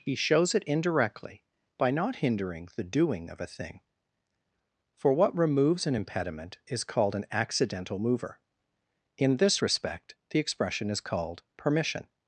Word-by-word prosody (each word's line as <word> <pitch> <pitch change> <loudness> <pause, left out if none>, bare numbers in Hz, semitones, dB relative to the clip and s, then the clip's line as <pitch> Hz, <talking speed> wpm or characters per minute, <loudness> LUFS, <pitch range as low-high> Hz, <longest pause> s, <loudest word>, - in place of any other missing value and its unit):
He 135 - -2
shows 160 +7 +4
it 215 - +3
indirectly, 150 -6 -1 0.3
by 130 - +3
not 180 - -1
hindering 95 - -2
the - - -4
doing 100 - 0
of - - -14
a - - -6
thing; - - -12 1.1
for 140 -2 +3
what 195 +9 +4
removes 165 +1 +3
an 140 - +1
impediment 90 -6 -6
is - - -3
called 100 +1 0
an 100 - -5
accidental 95 +1 -1
mover. 120 +3 -2 0.8
In 135 -1 +3
this 200 0 +5
respect 430 - -1 0.2
the 155 - +2
expression 115 -7 -1
is 105 +1 -1
called 85 -3 -5
permission. 150 +1 0
135 Hz, 145 wpm, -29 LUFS, 100-160 Hz, 1.1 s, this